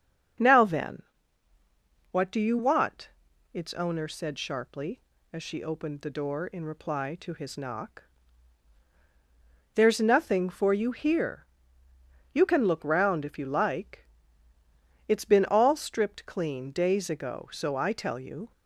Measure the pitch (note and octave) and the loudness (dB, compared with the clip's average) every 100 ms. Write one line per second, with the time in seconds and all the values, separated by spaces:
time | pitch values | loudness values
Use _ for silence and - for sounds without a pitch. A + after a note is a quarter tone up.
0 | _ _ _ - A#3 C4+ G#3+ D#3 B2+ - | _ _ _ 2 6 8 6 2 -4 -10
1 | _ _ _ _ _ _ _ _ _ _ | _ _ _ _ _ _ _ _ _ _
2 | _ F#3 F#3+ A3+ G#3+ A#3 A#3+ D4+ A#2+ - | _ -2 0 0 0 2 2 2 0 -4
3 | - _ _ _ _ F3+ E3 - F3 E3 | -20 _ _ _ _ -10 -8 -4 -2 -2
4 | D#3 - D#3+ C#3 - C#3 - C#3+ D3+ B3 | -6 -6 -8 -6 -6 -8 -8 -8 -8 -8
5 | _ _ _ E3 - D#3 - D#3 D#3 C#3+ | _ _ _ -12 -8 -8 -6 -6 -6 -8
6 | D3 C#3+ C#3+ C#3+ F3+ F3+ D#3 D#3 - D3 | -8 -6 -4 -4 -6 -8 -10 -8 -6 -4
7 | C3+ E3+ - D#3+ C#3 - C3 A2 - - | -4 -8 -10 -10 -10 -8 -8 -8 -10 -16
8 | _ _ _ _ _ _ _ _ _ _ | _ _ _ _ _ _ _ _ _ _
9 | _ _ _ _ - - _ - A3 A3+ | _ _ _ _ -20 -20 _ 4 6 6
10 | A3 C4+ - F#3+ F3+ - G3 G3+ A#3 A#3+ | 4 4 4 0 0 0 2 2 -2 -2
11 | D4+ D#4+ E3 - _ _ _ _ - - | 0 0 -2 -6 _ _ _ _ -20 -20
12 | - - _ C#4 F#4+ E4+ G#3 D#3+ D3 D#3+ | -20 -20 _ 0 2 4 2 0 0 2
13 | G3+ E3+ C#3+ - C3+ C#3+ G3+ C#3 - - | 2 0 -4 -8 -4 0 0 -2 -8 -20
14 | _ _ _ _ _ _ _ _ _ _ | _ _ _ _ _ _ _ _ _ _
15 | - G#3+ - G3+ F#3+ G#3 B3+ D4+ - - | -2 -2 4 4 6 4 4 2 -4 -4
16 | G#3 - - - D#3+ C3 C3 C#3 F3+ G3 | -4 -6 -12 -6 -4 -6 -6 -2 0 0
17 | F3+ D#3 C3 - - - D#3 C3+ E3 A3+ | -2 -6 -6 -10 -12 -6 -4 -2 -2 -4
18 | - B2 C3 C3+ A3+ _ | -6 -6 -10 -12 -14 _